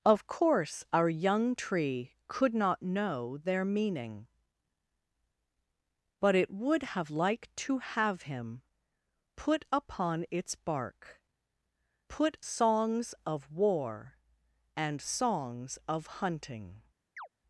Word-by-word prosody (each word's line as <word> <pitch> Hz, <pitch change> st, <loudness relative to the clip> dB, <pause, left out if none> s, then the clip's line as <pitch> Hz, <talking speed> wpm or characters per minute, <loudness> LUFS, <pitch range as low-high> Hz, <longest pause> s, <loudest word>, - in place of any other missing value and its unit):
Of 215 Hz, -1 st, +7 dB
course 300 Hz, -, +2 dB
our 165 Hz, +1 st, +5 dB
young 195 Hz, +9 st, +2 dB
tree 140 Hz, -, -2 dB
could 265 Hz, -2 st, +2 dB
not 195 Hz, -5 st, +2 dB
know 180 Hz, -10 st, -2 dB
their 185 Hz, +4 st, 0 dB
meaning, 165 Hz, -, -2 dB, 1.9 s
but 200 Hz, 0 st, +6 dB
it 185 Hz, -, +5 dB
would 275 Hz, +11 st, +1 dB
have 180 Hz, -, -4 dB
liked 180 Hz, +9 st, 0 dB
to 270 Hz, -2 st, 0 dB
have 215 Hz, -7 st, 0 dB
him 125 Hz, -3 st, -9 dB, 0.7 s
put 310 Hz, +1 st, +1 dB
upon 175 Hz, -, 0 dB
its 175 Hz, +1 st, -3 dB
bark -, -, -6 dB, 0.9 s
put 310 Hz, +1 st, +1 dB
Songs 225 Hz, 0 st, +2 dB
of 150 Hz, -2 st, -5 dB
war 155 Hz, -, 0 dB, 0.6 s
and 150 Hz, -2 st, -2 dB
songs 135 Hz, -, -2 dB
of 155 Hz, 0 st, -2 dB
hunting. 115 Hz, -, -6 dB
180 Hz, 105 wpm, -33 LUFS, 145-220 Hz, 1.9 s, Of